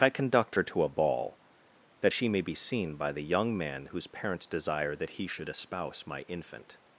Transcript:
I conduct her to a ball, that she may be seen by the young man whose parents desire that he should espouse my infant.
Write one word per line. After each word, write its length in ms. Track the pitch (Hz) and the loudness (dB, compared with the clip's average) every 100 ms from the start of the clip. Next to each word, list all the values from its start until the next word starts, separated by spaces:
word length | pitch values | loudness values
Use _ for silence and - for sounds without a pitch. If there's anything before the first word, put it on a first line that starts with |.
I 60 | 135 | 6
conduct 460 | - 135 123 110 | 4 4 4 4
her 100 | - | 2
to 200 | 87 92 | 2 2
a 60 | 76 | 2
ball, 500 | - 76 62 - - _ _ _ _ _ _ | 4 2 2 -2 -8 _ _ _ _ _ _
that 140 | - | 2
she 180 | - 120 | 4 2
may 120 | 101 | 2
be 140 | 85 | 0
seen 420 | 78 - 120 87 73 | -2 -2 -2 -2 -2
by 140 | 73 | -4
the 100 | 73 | -4
young 340 | 76 90 113 104 | 2 2 2 0
man 300 | 76 67 69 | -2 -6 -6
whose 200 | 87 - | -8 -8
parents 400 | - 104 87 - | -6 -4 -4 -4
desire 480 | 85 80 76 73 73 | -4 -2 -2 -2 -2
that 140 | 80 | -6
he 160 | - 92 | -6 -6
should 220 | - 76 | -6 -8
espouse 560 | - - 92 78 - - | -8 -8 -6 -6 -8 -8
my 140 | 69 67 | -10 -6
infant. 500 | 87 - 57 - - _ | -8 -8 -16 -16 -20 _